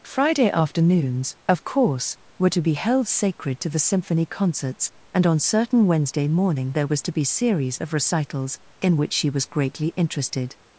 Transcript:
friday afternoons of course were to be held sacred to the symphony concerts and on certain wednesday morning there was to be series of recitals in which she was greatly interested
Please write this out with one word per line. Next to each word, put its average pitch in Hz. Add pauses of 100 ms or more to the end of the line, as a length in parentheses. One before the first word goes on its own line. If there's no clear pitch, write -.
friday 277
afternoons 160 (120)
of 185
course 170 (200)
were 185
to 180
be 156
held 233
sacred -
to 160
the 151
symphony 165
concerts - (220)
and 180
on 160
certain 226
wednesday 151
morning 151
there 143
was 147
to 165
be 151
series 151
of 151
recitals 143 (240)
in 175
which 147
she -
was 139
greatly 151
interested 139 (240)